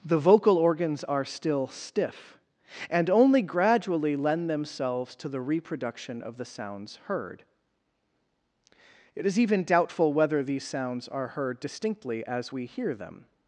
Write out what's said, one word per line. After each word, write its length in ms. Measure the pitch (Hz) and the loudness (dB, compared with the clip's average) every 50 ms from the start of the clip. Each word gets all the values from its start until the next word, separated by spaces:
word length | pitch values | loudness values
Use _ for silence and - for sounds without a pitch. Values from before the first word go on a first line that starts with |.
| - | 0
The 140 | 151 170 | 0 0
vocal 400 | 156 139 175 208 220 208 220 190 | 4 8 8 8 8 8 4 4
organs 460 | 165 165 170 165 151 175 160 151 - - | 6 4 2 2 2 -2 -2 -2 -4 -4
are 220 | - 143 139 135 | -4 -2 -2 -2
still 420 | - - - - 160 147 139 131 | -4 -10 -6 -2 -2 0 0 -2
stiff, 720 | 127 - - - - _ 214 175 120 - - - - - _ _ _ _ _ _ _ - - - - | -4 -8 -16 -16 -4 _ -2 -2 -2 -4 -12 -20 -20 -20 _ _ _ _ _ _ _ -14 -14 -10 -2
and 200 | - 175 170 175 | 0 0 2 4
only 320 | 185 220 254 269 269 269 | 6 6 8 8 6 4
gradually 760 | 202 147 165 175 185 214 233 233 - 202 175 160 147 151 147 | 2 0 0 2 4 4 4 2 2 0 -2 0 0 0 0
lend 340 | 143 139 151 156 170 170 165 | 0 0 0 0 0 -2 -2
themselves 680 | 156 147 147 147 - - 135 127 123 123 127 123 - | -2 -4 -4 -6 -6 -4 -4 -2 -2 -4 -6 -8 -12
to 120 | _ - 147 | _ -10 -8
the 120 | 135 131 | -6 -6
reproduction 800 | 123 139 156 165 156 - 165 135 127 117 - - - - 123 117 | -4 -2 -4 -4 -4 -6 -8 -6 -6 -8 -8 -10 -12 -12 -10 -10
of 160 | - 110 117 | -10 -12 -10
the 80 | 123 120 | -10 -12
sounds 520 | - - - 110 101 101 101 101 110 - - - | -12 -10 -10 -10 -10 -10 -10 -12 -14 -16 -18 -10
heard; 360 | - 202 156 101 90 95 - - _ _ _ _ _ _ _ _ _ _ _ _ _ _ _ _ _ _ _ _ _ _ _ _ _ _ _ _ - - _ _ _ _ | -8 -6 -6 -6 -10 -14 -16 -20 _ _ _ _ _ _ _ _ _ _ _ _ _ _ _ _ _ _ _ _ _ _ _ _ _ _ _ _ -20 -20 _ _ _ _
it 100 | - - | -4 -2
is 120 | 196 175 214 | 0 2 2
even 240 | 240 202 214 190 175 | 2 4 2 0 4
doubtful 500 | - 180 170 170 - - - 165 151 143 | 4 4 4 4 2 2 2 2 4 4
whether 280 | 156 156 143 156 143 | 4 2 2 2 -2
these 220 | 135 135 139 135 - | -2 -2 -4 -6 -6
sounds 440 | - - 139 131 127 123 123 - | -6 -6 -6 -4 -4 -6 -8 -8
are 220 | - - 135 131 123 | -8 -8 -6 -6 -6
heard 300 | - 151 139 127 123 - | -6 -6 -4 -4 -6 -6
distinctly 680 | - 143 - - 220 220 214 208 - 127 113 113 110 | -8 -10 -8 -4 -4 -4 -4 -4 -6 -6 -6 -6 -4
as 280 | 117 127 123 120 - | -4 -4 -6 -6 -6
we 140 | 135 131 123 | -8 -8 -8
hear 300 | 123 - - 254 190 127 | -8 -8 -6 -4 -4 -4
them. 300 | 101 90 82 85 92 - _ _ _ _ | -6 -10 -14 -14 -18 -20 _ _ _ _